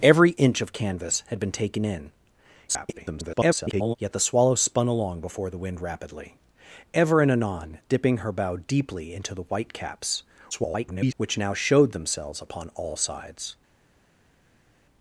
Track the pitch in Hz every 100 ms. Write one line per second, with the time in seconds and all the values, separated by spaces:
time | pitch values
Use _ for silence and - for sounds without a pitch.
0 | 131 160 175 - 135 - 107 - 107 90
1 | 85 - - 101 101 - 104 117 104 87
2 | 73 _ _ _ _ _ - - - -
3 | - 78 82 80 170 - - 98 110 117
4 | 101 98 - 123 127 123 - 120 120 117
5 | 98 87 87 - 95 90 95 90 87 80
6 | - 76 71 _ _ _ - - _ 165
7 | 165 160 143 123 107 90 78 78 _ 131
8 | 131 120 107 98 95 90 87 139 139 87
9 | 80 90 - 95 87 98 117 - 78 76
10 | - - _ _ - - 80 98 120 90
11 | 131 - 110 - 101 101 - 139 135 98
12 | 78 - 73 78 76 87 82 - 85 76
13 | - 71 76 78 - - _ _ _ _
14 | _ _ _ _ _ _ _ _ _ _